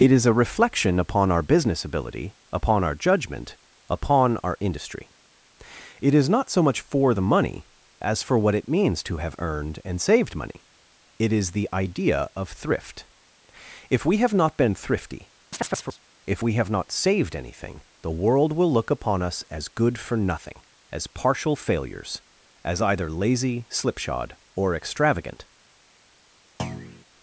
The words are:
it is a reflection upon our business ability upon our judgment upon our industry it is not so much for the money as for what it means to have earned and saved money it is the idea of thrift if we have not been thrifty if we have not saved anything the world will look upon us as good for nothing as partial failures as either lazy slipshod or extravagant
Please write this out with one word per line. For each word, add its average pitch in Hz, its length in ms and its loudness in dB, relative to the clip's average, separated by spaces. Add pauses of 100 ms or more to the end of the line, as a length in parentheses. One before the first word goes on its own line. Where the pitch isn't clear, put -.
it 131 100 6
is 123 140 6
a 120 80 6
reflection 113 640 2
upon 95 300 2
our 85 140 2
business 120 420 2
ability 67 500 -6 (160)
upon 107 320 2
our 76 120 0
judgment 95 600 -2 (300)
upon 127 560 2
our 90 160 -2
industry - 520 -6 (880)
it 139 140 4
is 143 120 6
not 226 220 0
so 180 140 4
much 139 180 2
for 135 320 2
the 98 180 2
money 135 380 0 (340)
as 107 220 -2
for 127 160 2
what 104 160 4
it 107 140 -2
means 147 340 2
to 87 140 -4
have 78 220 -6
earned 78 460 -4
and 90 160 -4
saved 214 360 2
money - 280 -10 (540)
it 113 140 2
is 98 180 0
the 101 220 -2
idea 95 640 -2
of 95 120 -8
thrift - 580 -6 (840)
if 123 140 0
we 196 140 4
have 226 140 2
not 170 240 2
been 117 160 4
thrifty - 600 -6 (960)
if 98 160 -2
we 117 180 2
have 98 100 0
not 98 220 -2
saved 180 460 0
anything 76 440 -12 (200)
the 82 160 -4
world 135 340 4
will 170 180 2
look 117 200 2
upon 104 320 0
us 90 280 -4
as 78 240 -10
good 117 240 2
for - 200 -4
nothing 90 440 -4 (300)
as - 240 -10
partial 139 400 0
failures 64 680 -4 (440)
as 87 160 -2
either 95 280 0
lazy 117 600 -2
slipshod - 680 -4 (200)
or 92 200 0
extravagant - 720 -2 (1700)